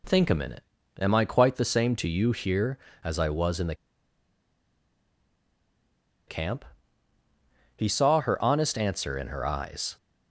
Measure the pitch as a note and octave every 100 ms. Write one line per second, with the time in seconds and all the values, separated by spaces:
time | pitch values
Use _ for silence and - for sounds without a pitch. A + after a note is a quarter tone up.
0 | - F#3+ F3 E2 C2 A1+ _ _ _ -
1 | G2 A2 A2 - B2+ B2+ A#2+ A#2+ A#2+ A#2+
2 | - E2+ A#2 A2+ F#2+ F#2 A#2 C3+ - -
3 | E2 D#2+ D#2 D#2 E2+ F2 E2+ D#2 _ _
4 | _ _ _ _ _ _ _ _ _ _
5 | _ _ _ _ _ _ _ _ _ _
6 | _ _ _ - E2 B2+ - - _ _
7 | _ _ _ _ _ _ _ _ G#2+ -
8 | C#3 D#3 B2+ G#2 A#2 D3 D3+ A#2 G#2 F2+
9 | - C#2 C2 C#2 B1+ C#2+ D#2 D#2+ - -
10 | _ _ _